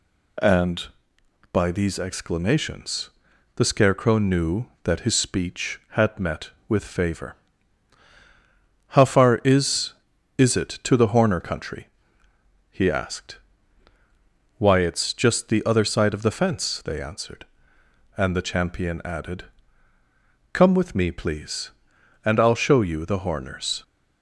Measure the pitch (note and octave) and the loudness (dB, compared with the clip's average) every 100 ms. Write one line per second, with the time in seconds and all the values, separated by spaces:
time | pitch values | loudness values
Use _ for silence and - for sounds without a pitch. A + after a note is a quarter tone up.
0 | _ _ _ - G#2+ F2+ F2+ F2 - _ | _ _ _ -2 2 4 2 -4 -10 _
1 | _ _ _ _ _ F#2+ F2 F2+ G2+ F2+ | _ _ _ _ _ -2 0 0 -2 -2
2 | F#2 - - E2 F2+ D#3 - - - - | -8 -10 -6 -4 0 0 -2 -10 -10 -10
3 | - _ _ _ _ - B2 - G2+ F#2+ | -10 _ _ _ _ -2 -2 2 2 2
4 | A#2 A2 G2+ F2+ E2 F#2+ B2 _ - E2+ | 0 2 2 0 0 -4 -6 _ -4 -2
5 | A#2 - - G2 F2+ - - - _ - | -2 -2 -4 -4 -6 -8 -10 -12 _ 0
6 | G#2+ - F2 D#2 - _ _ G#2 - - | 0 0 -6 -6 -12 _ _ -4 -2 -4
7 | F2 D#2+ B1+ - _ _ _ _ _ _ | -4 -4 -12 -18 _ _ _ _ _ _
8 | _ _ _ _ _ _ _ _ _ - | _ _ _ _ _ _ _ _ _ 4
9 | C3 C3+ B2+ A#2 C3+ C3+ C#3 - - _ | 6 6 6 4 4 2 2 -4 -6 _
10 | _ _ _ - B2+ F#2 D2 - - B2 | _ _ _ 2 2 2 -4 -8 0 4
11 | A2 A#2 A2+ E2+ - C#2+ - - - _ | 4 4 2 0 -4 -10 -8 -14 -16 _
12 | _ _ _ _ _ _ _ - F#2 C#2 | _ _ _ _ _ _ _ -2 0 0
13 | - - - - _ _ _ _ _ _ | -6 -14 -16 -20 _ _ _ _ _ _
14 | _ _ _ _ _ _ G2+ F#2 F2 - | _ _ _ _ _ _ 4 4 2 -2
15 | - - A#2+ - - A2 A2 A2 G#2 - | -6 0 0 0 -2 -2 2 0 2 0
16 | G#2+ G2+ A2 - F#3+ B2 - - - D2+ | 0 0 -4 0 -4 -2 -8 -8 -8 -8
17 | C#2+ - - - - _ _ _ _ _ | -10 -12 -16 -16 -20 _ _ _ _ _
18 | _ - F#2+ F2+ - F2+ F2 F2 F2 E2 | _ -2 0 0 -2 -2 -2 -4 -6 -6
19 | F2 E2 D#2+ F2+ - _ _ _ _ _ | -8 -8 -8 -12 -14 _ _ _ _ _
20 | _ _ _ _ _ - F#3 F#3 F3+ F#2+ | _ _ _ _ _ 4 4 4 0 -2
21 | F2 - F2+ D#2 - - - _ _ _ | -2 -2 -6 -6 -8 -12 -12 _ _ _
22 | _ _ A2 A2 A2+ A2+ - C#3 F#2+ D#2 | _ _ 0 4 4 2 4 4 4 -4
23 | E2+ G2 F#2 D2+ C2 C2+ - - _ _ | -4 -4 -4 -6 -8 -10 -8 -10 _ _
24 | _ _ | _ _